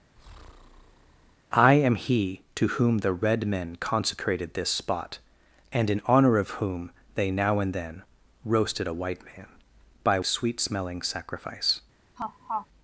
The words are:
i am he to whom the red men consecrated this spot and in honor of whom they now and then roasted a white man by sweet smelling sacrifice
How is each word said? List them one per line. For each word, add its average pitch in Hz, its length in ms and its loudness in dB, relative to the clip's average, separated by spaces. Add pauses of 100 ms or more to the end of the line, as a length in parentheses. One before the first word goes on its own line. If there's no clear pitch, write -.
(1500)
i 123 200 8
am 135 220 4
he 98 440 0 (140)
to - 120 2
whom 120 320 2
the 98 140 0
red 107 340 0
men 90 300 -4
consecrated 95 760 -4
this 87 160 -4
spot - 480 -6 (520)
and 113 200 0
in 98 160 0
honor 127 320 6
of - 240 -2
whom 90 280 -4 (240)
they 98 160 0
now 101 300 2
and 95 140 -2
then 85 300 -8 (420)
roasted 107 400 0
a 85 80 -4
white 90 320 -6
man 95 220 -20 (560)
by 98 200 4
sweet - 360 -2
smelling 90 420 -4
sacrifice - 800 -6 (1000)